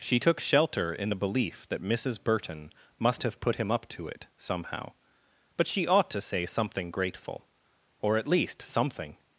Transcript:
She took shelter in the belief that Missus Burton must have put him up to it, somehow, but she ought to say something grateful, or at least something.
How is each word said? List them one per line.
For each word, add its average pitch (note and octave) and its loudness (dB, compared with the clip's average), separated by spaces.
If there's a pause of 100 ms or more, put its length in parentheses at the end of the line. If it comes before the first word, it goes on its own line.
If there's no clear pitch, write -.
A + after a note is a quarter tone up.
She - 4
took E3 4
shelter B2 4
in G2+ -2
the G2 0
belief G#2 -2
that D#2 -4
Missus A2+ 0
Burton E2 -2 (260)
must A#2+ 2
have A#2 -2
put A#2+ 2
him G#2 -2
up A#2 0
to E2+ -8
it, - -12 (100)
somehow, - -6 (640)
but E3+ 2
she F#3 -2
ought F#3+ 4
to G#2 -2
say F2 -2
something G2 -2
grateful, - -6 (520)
or G#2+ 2
at A2 0
least D#3 0
something. A#2 -2 (200)